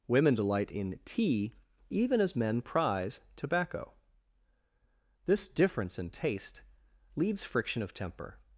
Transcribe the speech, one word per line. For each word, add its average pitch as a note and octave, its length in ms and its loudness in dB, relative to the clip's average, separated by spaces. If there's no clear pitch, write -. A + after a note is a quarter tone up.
Women C3+ 280 6
delight G2+ 360 2
in F#2+ 340 -4
tea A#2+ 480 0
even A#3+ 320 2
as F#3 140 0
men A2+ 260 0
prize G#2 600 -2
tobacco. - 580 -4
This G3+ 220 2
difference B2 520 0
in F2 100 -4
taste - 540 -4
leads G3 280 -2
friction - 400 -2
of F#2+ 100 -6
temper. - 460 -8